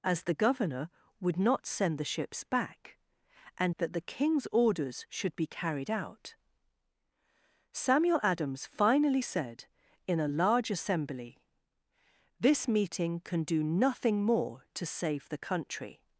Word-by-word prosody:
As 180 -3 0
the 170 - 0
governor 175 - +1 0.3
would 180 -3 -1
not 230 +8 +3
send 175 -7 0
the 150 - -3
ships - - -4
back, - - -3 0.6
and 180 -1 +1
that 170 0 -2
the 170 - -2
king's 290 - 0
orders 185 - +2
should 190 -6 -3
be 160 - -1
carried 155 -1 -4
out, 220 - -5 1.4
Samuel 310 +5 +4
Adams 160 -9 0
finally 265 +5 +4
said, 120 - -5 0.4
in 175 -3 +1
a 150 - +1
large 210 +11 +2
assembly: 145 - -3 1.0
"This 275 +3 +4
meeting 175 -6 0
can 170 -2 -2
do 155 0 +1
nothing 205 - +2
more 170 - +1
to 175 - -4
save 155 -4 -3
the - - -6
country." - - -6
180 Hz, 135 wpm, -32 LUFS, 155-230 Hz, 1.4 s, Samuel